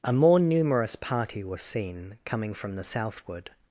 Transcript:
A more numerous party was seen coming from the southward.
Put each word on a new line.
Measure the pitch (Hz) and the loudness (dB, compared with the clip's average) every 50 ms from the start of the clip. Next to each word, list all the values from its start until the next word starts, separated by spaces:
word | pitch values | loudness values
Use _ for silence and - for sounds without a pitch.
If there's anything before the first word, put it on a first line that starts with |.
| - | 0
A | 123 | 2
more | 123 131 151 165 175 180 | 4 6 8 8 8 8
numerous | 175 165 160 165 160 147 135 120 113 107 - | 6 4 4 4 4 4 2 2 0 -2 -6
party | - - - 131 120 113 - - 107 98 | -10 -6 -2 -2 -2 -2 -4 -6 -10 -8
was | 95 92 90 | -6 -8 -8
seen | - - - 120 101 92 90 87 90 95 104 - _ | -8 -6 -4 -4 -4 -4 -8 -10 -12 -14 -16 -16 _
coming | - - 113 107 107 101 | -4 -4 -4 -2 -4 -6
from | - - 101 98 | -8 -8 -8 -6
the | 95 92 | -6 -6
southward. | - - 120 110 110 - - _ - 87 87 87 - _ _ _ _ | -4 -4 -4 -4 -4 -6 -10 _ -12 -12 -12 -12 -16 _ _ _ _